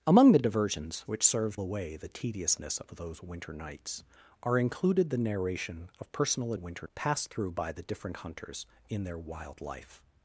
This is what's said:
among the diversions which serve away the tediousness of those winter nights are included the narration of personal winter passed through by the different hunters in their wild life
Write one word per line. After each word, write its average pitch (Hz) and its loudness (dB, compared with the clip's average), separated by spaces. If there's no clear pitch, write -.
among 247 12
the 156 10
diversions 104 0
which - -2
serve 110 2
away 92 -6
the 78 -10
tediousness 92 -4
of - -14
those 85 -10
winter 85 -10
nights 76 -12
are 120 2
included 175 2
the 131 0
narration 92 -2
of - -14
personal 123 -2
winter 87 -10
passed - -2
through 95 -2
by 82 -4
the 80 -10
different - -8
hunters - -12
in 104 -2
their 87 -6
wild 80 -10
life 69 -10